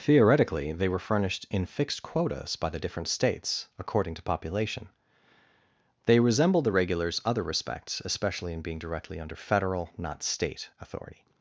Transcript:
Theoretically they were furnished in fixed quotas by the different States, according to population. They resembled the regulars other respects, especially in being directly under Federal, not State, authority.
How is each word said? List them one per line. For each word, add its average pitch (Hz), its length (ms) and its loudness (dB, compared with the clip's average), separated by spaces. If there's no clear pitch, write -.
Theoretically 117 680 6
they 90 180 0
were 90 80 0
furnished 101 540 0
in 95 160 0
fixed - 340 -4
quotas - 540 -4
by 80 140 -2
the 80 100 -6
different - 280 -6
States, - 680 -2
according 87 380 -2
to - 80 -12
population. 87 640 -4
They 117 160 8
resembled 147 420 4
the 120 80 2
regulars 87 560 0
other 117 180 0
respects, - 640 -6
especially 90 480 -4
in 82 80 -6
being 80 160 -6
directly 82 420 -8
under 80 160 -10
Federal, 92 600 -2
not 82 260 -8
State, - 460 -4
authority. - 460 -14